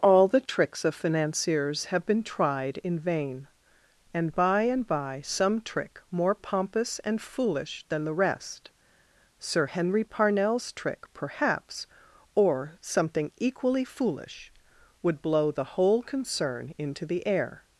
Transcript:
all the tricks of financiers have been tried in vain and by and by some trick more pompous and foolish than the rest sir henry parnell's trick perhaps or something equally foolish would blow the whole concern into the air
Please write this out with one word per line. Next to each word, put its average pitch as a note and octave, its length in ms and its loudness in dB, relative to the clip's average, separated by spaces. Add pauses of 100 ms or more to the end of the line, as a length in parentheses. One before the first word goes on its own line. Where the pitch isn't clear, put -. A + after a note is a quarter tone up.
all F#3+ 240 10
the C4 140 4
tricks - 420 0
of D#3 120 0
financiers D#3 880 0
have F3+ 220 -2
been A3 160 2
tried C#3 560 -2
in F3 180 -4
vain D3 500 -4 (680)
and E3 180 0
by F#3+ 300 2
and B3 240 -2
by C#3 340 -4
some G3+ 400 0
trick - 400 -8 (120)
more F3+ 240 2
pompous G3 640 -4
and A3 200 -2
foolish E3 680 -4
than D3+ 160 -2
the D#3 100 -2
rest - 560 -2 (680)
sir D#3 260 0
henry F#3 400 0
parnell's G#3 720 0
trick - 400 -8
perhaps - 760 -4 (460)
or D#3 480 2
something D#3+ 560 -2
equally B3+ 480 0
foolish - 680 -6 (500)
would E3+ 200 0
blow D3+ 280 2
the C#3 280 -4
whole G3+ 240 4
concern C#3 760 -4
into D3+ 280 -6
the E3+ 200 -4
air F3+ 380 0 (160)